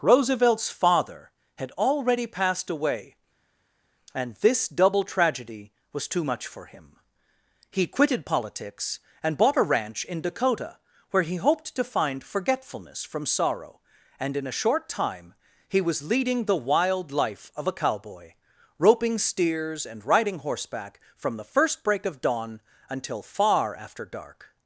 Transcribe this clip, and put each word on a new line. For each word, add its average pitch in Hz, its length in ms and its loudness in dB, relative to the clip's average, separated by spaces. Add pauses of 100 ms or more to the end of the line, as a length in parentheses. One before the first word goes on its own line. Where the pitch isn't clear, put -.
Roosevelt's 240 680 4
father 113 600 2 (280)
had 131 140 -4
already 247 520 0
passed 190 460 -2
away, 139 460 -4 (960)
and 123 220 -6
this - 320 2
double 185 380 2
tragedy 120 680 -2 (220)
was - 160 -6
too 170 160 -2
much 127 200 -2
for 92 200 -14
him. 76 320 -20 (760)
He 190 160 0
quitted 269 380 2
politics 110 760 -4 (240)
and 160 140 -2
bought 247 180 4
a 269 80 2
ranch 113 400 0
in 170 180 -6
Dakota, 175 580 -2 (320)
where 190 120 2
he 165 140 -4
hoped 269 400 0
to 247 80 0
find 139 360 -2
forgetfulness 180 840 -4
from 151 200 -8
sorrow, 113 540 -4 (400)
and 135 160 -4
in 139 120 -4
a 123 120 -8
short 294 300 0
time 92 460 -6 (340)
he 190 120 2
was 165 220 -2
leading 240 420 0
the 190 120 2
wild 160 560 0
life 120 420 -2
of 151 140 -2
a 180 40 -2
cowboy, 101 600 -4 (440)
roping 226 420 4
steers 160 680 -2
and 110 180 -12
riding 196 340 2
horseback 113 600 -8 (160)
from 120 220 -4
the 104 80 -10
first - 400 0
break 202 200 0
of 151 160 -4
dawn 113 380 -2 (300)
until 127 340 -8
far 156 540 0
after 107 280 -12
dark. 87 420 -14 (180)